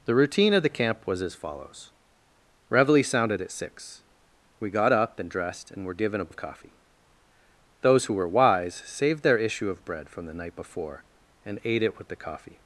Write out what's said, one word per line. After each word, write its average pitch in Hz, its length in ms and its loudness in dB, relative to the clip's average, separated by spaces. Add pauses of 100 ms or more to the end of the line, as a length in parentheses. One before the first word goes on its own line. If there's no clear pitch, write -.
The 113 100 2
routine 202 400 4
of 185 80 2
the 151 60 2
camp - 360 -2
was 92 160 -4
as 87 140 -6
follows: 73 560 -14 (800)
Reveille 139 320 6
sounded 113 360 0
at 90 120 -10
six. - 500 -14 (600)
We 107 100 -4
got 107 220 4
up 110 260 2
and 87 100 -8
dressed 87 440 -6
and 98 120 -10
were 92 160 -8
given 104 200 -2
a 85 100 -8
of - 80 -20
coffee. - 380 -14 (1080)
Those 131 220 6
who 113 100 -2
were 90 140 -2
wise 95 580 4
saved 151 340 -2
their 131 160 4
issue 107 320 -2
of 90 160 -8
bread 80 240 -10
from 87 160 -12
the 78 80 -12
night 85 220 -12
before, 78 480 -12 (420)
and 104 180 -10
ate 113 200 0
it 104 160 -2
with - 80 -16
the 87 80 -12
coffee. - 400 -14 (100)